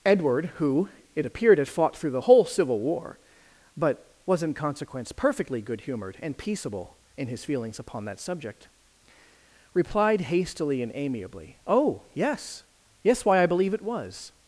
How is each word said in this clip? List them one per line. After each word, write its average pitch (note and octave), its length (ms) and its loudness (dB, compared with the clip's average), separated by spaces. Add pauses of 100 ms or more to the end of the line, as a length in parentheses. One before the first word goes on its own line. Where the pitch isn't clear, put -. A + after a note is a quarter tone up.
Edward, E3 500 4
who, D3+ 340 2 (260)
it D#3 100 -2
appeared, A3 320 6
had C#3 100 0
fought - 280 0
through D3+ 160 -4
the B2+ 100 -2
whole A#3+ 260 8
Civil B2+ 340 0
War, - 400 -4 (560)
but D3+ 380 -2 (120)
was F3+ 180 2
in D#3 100 -2
consequence C#3+ 580 -8
perfectly F3+ 500 -2
good A2 200 -6
humored G#2 400 -8
and D3+ 160 -8
peaceable A2 600 -8 (200)
in C#3 100 -6
his A#2 160 -8
feelings A#2 360 -6
upon A2+ 260 -12
that G2+ 140 -10
subject, C#3+ 500 -12 (1040)
replied G#3 480 2
hastily D#3 600 -2
and A#2 140 -4
amiably: G2 720 -8
"Oh, G#3+ 360 2 (100)
yes, - 500 -4 (400)
yes! A#3+ 220 2
Why, F#3+ 180 6
I F3+ 40 6
believe F#3 260 2
it A3 80 -4
was!" F3+ 500 -8 (160)